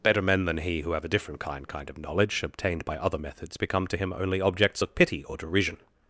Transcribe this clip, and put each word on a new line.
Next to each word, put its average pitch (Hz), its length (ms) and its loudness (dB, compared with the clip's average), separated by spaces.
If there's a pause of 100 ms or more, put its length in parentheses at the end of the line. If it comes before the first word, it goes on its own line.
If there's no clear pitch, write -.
Better 107 180 6
men 95 240 4
than 82 120 0
he 82 240 -2
who 82 120 -2
have 78 120 -2
a 82 40 -6
different - 300 -2
kind 71 280 -8
kind 69 200 -10
of - 100 -14
knowledge 90 440 0
obtained 85 440 -2
by 78 120 -4
other 82 220 -2
methods 73 360 -10
become 95 320 -2
to - 100 -2
him 92 180 -2
only 95 280 -2
objects 98 440 4
of - 120 0
pity 80 300 2
or - 140 -10
derision. 87 400 0 (320)